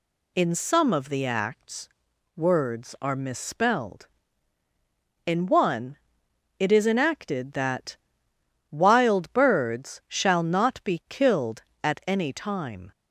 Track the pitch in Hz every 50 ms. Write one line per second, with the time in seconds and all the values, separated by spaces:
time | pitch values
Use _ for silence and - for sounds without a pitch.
0 | _ _ _ _ _ _ _ 185 175 170 170 - - - - 330 330 262 185 143
1 | 135 143 143 135 135 127 120 110 104 113 127 _ _ - - - - _ _ _
2 | _ _ _ _ _ _ _ 170 160 180 180 160 139 120 117 113 120 - - _
3 | - 139 135 135 135 131 123 - - - - _ 226 247 220 156 113 95 85 -
4 | - _ _ _ _ _ _ _ _ _ _ _ _ _ _ _ _ _ _ _
5 | _ _ _ _ _ 175 170 170 180 185 285 339 285 180 135 113 120 131 147 _
6 | _ _ _ _ _ _ _ _ _ _ _ _ 190 185 214 214 208 226 220 240
7 | 277 330 320 _ - - 147 127 127 139 143 139 135 131 127 - _ - - _
8 | _ _ _ _ _ _ _ _ _ _ _ _ _ _ - 147 196 196 226 247
9 | 247 233 208 190 165 - _ 240 277 269 214 156 123 117 117 120 139 - - -
10 | _ _ - - - 202 180 170 170 165 175 190 220 262 - - _ 214 175 160
11 | _ _ - - 269 262 214 156 123 113 110 - _ _ _ _ - 151 147 -
12 | _ - 190 196 175 139 123 - - 208 202 190 156 123 107 90 90 - _ _
13 | _ _